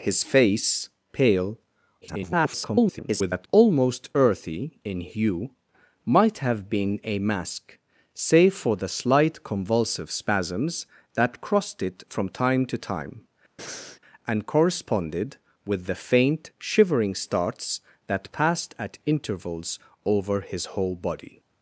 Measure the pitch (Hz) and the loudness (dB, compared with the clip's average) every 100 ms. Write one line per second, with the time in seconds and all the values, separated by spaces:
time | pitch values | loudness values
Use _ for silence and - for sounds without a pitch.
0 | - 185 - 135 113 104 - - - _ | -2 -2 2 4 4 2 -2 -4 -8 _
1 | _ - 131 95 95 120 _ _ _ _ | _ 2 4 4 0 -8 _ _ _ _
2 | - 101 95 170 156 - - 113 220 - | -12 -10 -2 0 0 -4 0 2 2 0
3 | - 107 95 90 - 202 233 151 127 120 | -4 -2 0 -2 2 6 6 6 2 0
4 | - 143 127 95 - 82 147 _ 104 92 | -2 4 4 2 -6 -6 -8 _ -8 -6
5 | 85 110 110 87 120 _ _ _ _ _ | -6 0 0 0 -6 _ _ _ _ _
6 | - 151 220 214 131 110 98 107 98 101 | 4 6 4 0 -4 -4 -2 -2 0 -2
7 | - 101 101 101 87 - - - _ _ | -4 -2 0 -2 -4 -10 -16 -20 _ _
8 | _ - - 160 185 185 123 101 95 - | _ -10 2 6 6 2 -2 0 -2 -4
9 | 120 139 156 - - 101 92 113 113 - | 2 4 2 -2 -6 -6 0 0 0 -4
10 | 80 - - 101 87 90 156 - - - | -8 -8 -2 -2 0 -4 -4 -6 -14 -20
11 | _ - 120 - - 208 - - 95 92 | _ 0 0 -2 0 0 0 -6 -6 -6
12 | - - 95 - 127 131 127 117 - 90 | -10 -4 -4 -2 0 0 0 -6 -6 -8
13 | 71 110 _ _ _ - - - - - | -8 -14 _ _ _ -18 -16 -14 -16 -20
14 | _ _ - 110 - 151 175 175 - 107 | _ _ -4 -4 0 2 2 0 -2 -2
15 | 82 85 120 - _ _ 101 98 90 90 | -2 -4 -6 -8 _ _ -6 -4 -4 -8
16 | - 123 131 160 - _ - - 190 139 | 2 4 4 0 -6 _ -2 4 4 4
17 | 104 92 - 101 87 - - - _ _ | 0 -2 -2 -2 -2 -4 -10 -10 _ _
18 | - 98 - - 156 170 - - 104 - | -6 -6 -4 0 0 0 -6 -10 -12 -6
19 | - 151 - 95 90 82 85 - _ _ | -2 -2 -2 -6 -6 -8 -8 -12 _ _
20 | 98 104 95 101 90 90 - - 95 90 | 0 0 0 -4 -4 -8 -6 -4 -4 -2
21 | 90 87 - _ _ _ | -6 -6 -12 _ _ _